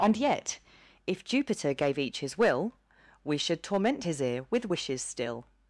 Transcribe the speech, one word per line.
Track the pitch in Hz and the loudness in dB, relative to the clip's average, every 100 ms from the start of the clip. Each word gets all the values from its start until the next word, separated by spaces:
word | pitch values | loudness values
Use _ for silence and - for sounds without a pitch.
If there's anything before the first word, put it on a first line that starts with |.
And | 214 214 | 4 4
yet, | 277 190 - - - - - _ | 2 0 -2 -10 -18 -20 -20 _
if | - 120 | -6 -6
Jupiter | - 262 277 - 147 | 0 0 0 0 0
gave | 135 143 139 | 0 0 0
each | 135 - | -2 -4
his | 139 | -8
will, | - 220 131 208 - _ _ - _ | 2 4 4 0 -6 _ _ -20 _
We | 143 151 | -2 -2
should | - 165 | 0 -2
torment | - 196 214 285 | 0 2 2 0
his | 175 143 | -4 -2
ear | 127 123 131 | -2 -2 -2
with | 240 233 | -2 0
wishes | 175 - 127 | -4 -2 -6
still. | - - 120 117 - _ | -6 -6 -4 -6 -12 _